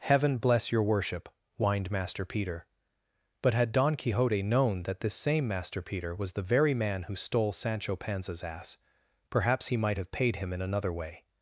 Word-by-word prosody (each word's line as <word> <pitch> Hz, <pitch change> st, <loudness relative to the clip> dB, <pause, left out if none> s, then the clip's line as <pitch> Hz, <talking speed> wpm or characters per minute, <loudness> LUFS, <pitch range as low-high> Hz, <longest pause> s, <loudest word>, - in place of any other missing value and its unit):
"Heaven 140 Hz, -2 st, +4 dB
bless 120 Hz, -2 st, +3 dB
your 115 Hz, -1 st, +3 dB
worship!" 105 Hz, -2 st, 0 dB, 0.3 s
whined 100 Hz, -2 st, 0 dB
Master 95 Hz, -1 st, -2 dB
Peter. 90 Hz, -5 st, -5 dB, 0.8 s
But 130 Hz, -, +5 dB
had 120 Hz, -1 st, +2 dB
Don 135 Hz, +6 st, +3 dB
Quixote 120 Hz, -4 st, +1 dB
known 110 Hz, -2 st, +2 dB
that 95 Hz, +1 st, -6 dB
this 110 Hz, -2 st, +1 dB
same 150 Hz, -2 st, +4 dB
Master 95 Hz, -2 st, -3 dB
Peter 90 Hz, -3 st, -6 dB
was 95 Hz, 0 st, -4 dB
the 100 Hz, -, -4 dB
very 135 Hz, +9 st, +4 dB
man 100 Hz, -6 st, -2 dB
who 100 Hz, -, -5 dB
stole 105 Hz, +2 st, +1 dB
Sancho 105 Hz, -3 st, 0 dB
Panza's 95 Hz, -3 st, -3 dB
ass, 85 Hz, -1 st, -5 dB, 0.5 s
perhaps 130 Hz, +2 st, +2 dB
he 125 Hz, -, +1 dB
might 105 Hz, -2 st, 0 dB
have 95 Hz, -1 st, -6 dB
paid 125 Hz, -4 st, +1 dB
him 95 Hz, -2 st, -5 dB
in 90 Hz, -, -5 dB
another 95 Hz, -1 st, -2 dB
way. 85 Hz, -1 st, -9 dB
100 Hz, 185 wpm, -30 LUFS, 95-120 Hz, 0.8 s, But